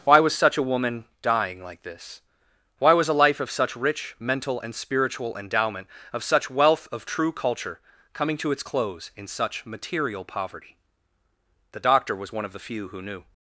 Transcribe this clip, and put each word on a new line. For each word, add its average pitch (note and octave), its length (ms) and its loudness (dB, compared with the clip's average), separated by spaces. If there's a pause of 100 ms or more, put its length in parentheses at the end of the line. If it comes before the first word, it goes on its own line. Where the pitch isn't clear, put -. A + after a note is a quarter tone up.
Why D3 160 8
was D#3 160 4
such D#3 220 4
a D3 60 0
woman B2 420 -2 (160)
dying G2 420 0
like F2+ 200 -14
this? - 380 -14 (580)
Why D3 140 8
was E3 140 4
a D#3+ 60 0
life D3 260 6
of C3 120 -6
such - 240 -2
rich C3+ 420 -4
mental B2+ 420 -2
and A2+ 140 -8
spiritual C3 640 -2
endowment G2+ 480 -2 (260)
of A#2 120 -6
such - 260 2
wealth D3 420 4
of A#2 140 -8
true D#3+ 260 -2
culture A#2 480 -4 (320)
coming D#3 260 -2
to D3+ 140 -2
its C#3+ 120 -2
close G#2 560 -4
in G2+ 100 -14
such - 400 -6
material A2+ 560 -6
poverty? - 540 -10 (960)
The G#2+ 80 -12
doctor B2+ 340 2
was G2 160 -8
one G#2+ 140 -6
of F#2+ 80 -10
the F#2+ 80 -14
few G#2 280 -8
who F#2 140 -12
knew. G2 220 -10 (220)